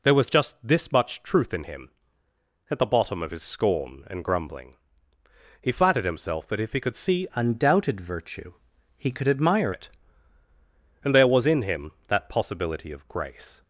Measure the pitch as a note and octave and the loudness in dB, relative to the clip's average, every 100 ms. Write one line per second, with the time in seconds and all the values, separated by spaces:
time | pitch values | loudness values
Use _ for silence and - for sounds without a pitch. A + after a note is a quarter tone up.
0 | C#3 C#3 B2 D#3 C#3+ - A#2 D#3+ - C3 | 6 4 4 2 2 -10 0 0 4 0
1 | - - - F3+ A#2+ F2 D2 C#2 B1+ _ | 0 -8 0 0 0 -4 -8 -12 -16 _
2 | _ _ _ _ _ _ _ D3+ A#2 A#2+ | _ _ _ _ _ _ _ -2 2 2
3 | G2+ F2+ D#2+ D#2+ - - G#2+ E2 C2 C2+ | 2 -4 -6 -6 -8 0 0 0 -4 -14
4 | - F2+ E2+ F2+ D#2 C#2 B1+ _ _ _ | -12 -8 -2 -2 -4 -12 -16 _ _ _
5 | _ _ _ _ _ _ - - F#3 D3+ | _ _ _ _ _ _ -6 2 2 4
6 | F2+ D#2+ - D#2+ - G#2 A2 C3+ B2+ - | -2 -4 -6 -6 -4 -4 -4 -4 -4 -4
7 | - F3+ F#3 - A#2+ A#2 C#3+ F#3 G3 G2+ | -2 -2 -2 -2 -2 2 4 4 0 -6
8 | F2 F2 - - F2+ _ _ _ _ _ | -8 -8 -8 -14 -16 _ _ _ _ _
9 | C3+ B2+ C3+ C3+ D#3 G#3 C#3 F2+ - _ | -8 -2 -2 2 2 2 -2 -4 -12 _
10 | _ _ _ _ _ _ _ _ _ _ | _ _ _ _ _ _ _ _ _ _
11 | C#3+ C3+ C3 B2+ B2 D#3 G2 D#2 D2 _ | 4 6 6 6 4 0 0 -6 -8 _
12 | _ G2+ - A#2+ - F2 E2+ D#2+ D#2+ D2 | _ -2 0 -4 -4 -4 -4 -4 -10 -14
13 | _ F2+ D2 - - - | _ -8 -8 -10 -18 -18